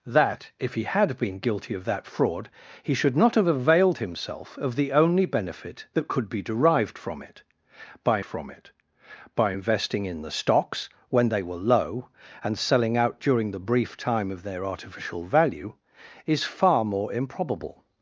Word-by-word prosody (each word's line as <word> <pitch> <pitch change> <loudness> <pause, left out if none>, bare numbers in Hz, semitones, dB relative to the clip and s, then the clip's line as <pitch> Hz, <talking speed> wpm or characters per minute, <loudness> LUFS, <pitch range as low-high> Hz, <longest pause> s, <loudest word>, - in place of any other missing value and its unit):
That, - - +2
if 125 -1 -4
he 110 -2 -3
had 195 - +1
been 100 -6 -3
guilty 100 0 -3
of 95 -1 -9
that - - -3
fraud, - - -1 0.3
he - - -1
should 140 -2 +2
not 230 +8 +5
have 215 -4 +5
availed 165 +4 +5
himself 90 -8 -7
of 135 -4 -3
the 140 0 0
only 170 +6 +5
benefit 90 - -5
that - - -1
could 125 -5 -2
be 100 +1 -4
derived 115 - +2
from - - -8
it - - -18 0.6
by - - +3
from - - -9
it - - -19 0.6
by 110 -4 +3
investing 100 +1 -1
in 85 -4 -6
the 80 - -10
stocks - - +1 0.2
when 120 -1 +4
they 105 -3 -1
were 90 0 -7
low 120 +4 +1 0.3
and 105 +1 -2
selling 120 -3 +2
out 120 0 +1
during 115 -7 +1
the 95 - -7
brief 120 +5 0
time 110 -5 -1
of 95 -2 -10
their 95 -2 -6
artificial 90 -2 -7
value, 90 - +2 0.5
is 155 -2 +1
far 180 -11 +3
more 100 -1 -3
improbable. 125 +1 -5
115 Hz, 175 wpm, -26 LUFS, 100-135 Hz, 0.6 s, not